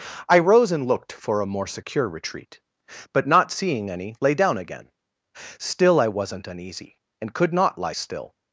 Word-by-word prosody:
I 175 0 +9
rose 215 +5 +6
and 145 -7 -2
looked - - -2
for 105 - -3
a - - -3
more 100 0 -6
secure 90 - -4
retreat, - - -11 0.5
but 135 0 +1
not 175 +5 +5
seeing 140 - -3
any, 95 +4 -10
lay 140 +1 +3
down 190 +5 +2
again - - -13 0.7
still 180 -3 +3
I 115 - +3
wasn't 100 -2 -6
uneasy, 90 0 -13 0.2
and 110 -1 -9
could 175 0 0
not 185 +1 +1
lie - - -5
still. - - -9
135 Hz, 175 wpm, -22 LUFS, -, 0.7 s, I